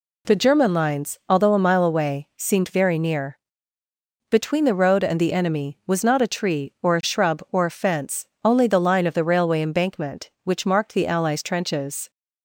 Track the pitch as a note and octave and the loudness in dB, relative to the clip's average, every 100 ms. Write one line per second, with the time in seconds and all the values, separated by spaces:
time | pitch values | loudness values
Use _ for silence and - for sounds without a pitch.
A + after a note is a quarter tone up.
0 | _ _ - G3+ B3+ D4 A#3+ E3+ D#3 D3 | _ _ -2 2 4 4 2 2 -2 -4
1 | D3 - - F#3 G#3 G#3 F#3 F#3 F3 D#3+ | -8 -12 0 2 4 4 4 4 2 0
2 | D3 C#3 - _ - G3 F3+ F#3 F#3+ D#3+ | -2 -4 -10 _ -2 0 0 0 0 0
3 | E3 D#3 C#3 - _ _ _ _ _ _ | -2 -4 -6 -12 _ _ _ _ _ _
4 | _ _ _ A3+ - D4+ C#4+ F#3 F#3 G3 | _ _ _ 0 2 0 0 2 4 4
5 | F#3+ E3 E3 F3+ F3 D#3 C#3+ - - F#3+ | 2 0 0 0 -2 -2 -6 -10 -4 0
6 | A3+ C4 A#3 - G3+ D3+ C#3 _ F3+ E3+ | 2 2 0 -2 -2 -2 -6 _ 0 0
7 | - - F3+ D#3 - F#3+ E3+ - G3 D#3+ | -2 0 0 -2 -4 -2 -2 -2 -2 -2
8 | C3 - - _ A3 B3 A#3+ F#3+ F3+ F#3+ | -6 -10 -12 _ 2 2 4 2 2 2
9 | F3 E3+ E3 F3 F3 D#3+ D#3 D#3 F#3 - | 0 0 0 0 2 0 0 -2 -2 -4
10 | C#3+ - - _ - F3+ F#3+ F#3+ A3 G3 | -10 -10 -18 _ -6 -4 0 0 0 -4
11 | - E3+ D#3+ D3+ - F3 F3 D3+ C#3 - | -2 -2 -2 -4 -4 -6 -4 -6 -6 -10
12 | - _ _ _ | -12 _ _ _